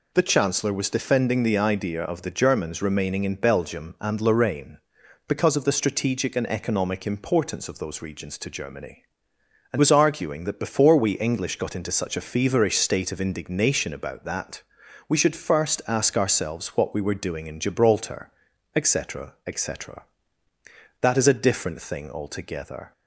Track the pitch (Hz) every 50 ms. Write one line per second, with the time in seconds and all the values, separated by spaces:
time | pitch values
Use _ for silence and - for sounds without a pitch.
0 | _ _ _ 180 180 - - 143 107 95 92 - - 104 101 95 98 - - 113
1 | - - 139 131 131 120 127 127 120 113 107 101 104 107 104 101 104 90 80 82
2 | 85 80 87 82 - 92 87 - 127 131 135 110 87 80 82 - 98 98 98 98
3 | 95 95 95 98 98 98 95 - - 117 - 90 85 - - 80 78 82 - _
4 | - 107 107 104 110 113 110 117 117 107 80 73 67 65 76 _ _ _ _ _
5 | _ - - _ _ - 143 - - 160 139 147 131 143 135 - - 143 - -
6 | - 135 131 123 - 123 - 123 117 - 104 107 - - 110 98 95 92 92 92
7 | - 107 104 101 - - 175 165 135 - - - - - 80 - 85 78 73 -
8 | 82 78 76 - - 76 - - - 87 80 - 73 69 67 69 69 - - _
9 | _ _ _ _ _ _ _ _ _ _ _ _ _ _ - 123 147 - 151 143
10 | 151 151 143 - 90 76 71 76 87 98 101 - 101 - - - 139 156 165 143
11 | 110 107 92 - 107 117 120 101 90 82 - - - 85 - 90 87 - 90 -
12 | - - - 110 - - - 123 131 131 131 123 107 92 - - - - 104 95
13 | 92 - 90 95 95 95 90 92 85 - 92 92 107 131 139 - - - 73 69
14 | 80 71 64 - _ 82 87 95 - - - - _ _ _ _ - - - -
15 | - _ 156 151 - 160 147 - - - 170 156 156 147 - - - - 113 110
16 | 107 - - 117 98 90 - - 85 78 80 85 - - - - 101 - - 107
17 | 98 101 101 98 - 92 82 80 80 80 80 80 - 101 87 - 117 113 107 101
18 | - - - - - _ _ _ _ _ _ _ _ _ _ 156 143 - - 78
19 | 76 - - 65 67 69 _ _ _ 90 87 - - - - - - - - -
20 | - _ _ _ _ _ _ _ _ _ _ _ _ - - - - _ _ _
21 | - 127 127 135 120 139 131 113 110 127 - - - 90 80 - - - - 71
22 | 73 69 - 76 76 73 - - 82 - 80 73 71 - 64 - - - _ _
23 | _